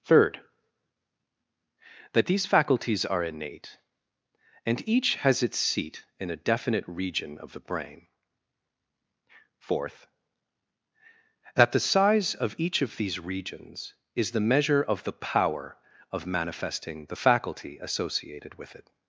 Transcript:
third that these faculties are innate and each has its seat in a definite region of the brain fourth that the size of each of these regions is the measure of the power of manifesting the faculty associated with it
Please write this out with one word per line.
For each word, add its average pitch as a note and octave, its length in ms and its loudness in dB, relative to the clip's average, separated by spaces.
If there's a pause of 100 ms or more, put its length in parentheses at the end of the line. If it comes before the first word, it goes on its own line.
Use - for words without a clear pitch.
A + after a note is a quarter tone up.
third A#2+ 380 6 (1700)
that A#2 120 4
these F#3+ 200 2
faculties B2 600 4
are F#2 180 0
innate D#2 540 -8 (880)
and A#2 220 -2
each A3 300 2
has C3+ 240 2
its A#2+ 160 -2
seat - 480 -4 (140)
in F#2 100 -4
a E2+ 60 -2
definite A2+ 520 0
region E2+ 500 -6
of D2 160 -14
the D#2 60 -10
brain D2+ 480 -8 (1500)
fourth - 500 -6 (1500)
that B2 160 6
the C3 80 2
size G3+ 540 2
of A2 240 -4
each F3 240 -2
of B2 160 -2
these F#2+ 220 -4
regions F2+ 760 -10 (220)
is A2+ 160 0
the A#2 80 0
measure C#3 420 4
of G#2 220 -2
the - 100 -6
power D2+ 640 0 (340)
of E2+ 140 -6
manifesting E2 800 -4
the - 100 -10
faculty F2+ 680 0
associated D2+ 760 -8
with - 200 -16
it - 140 -20 (200)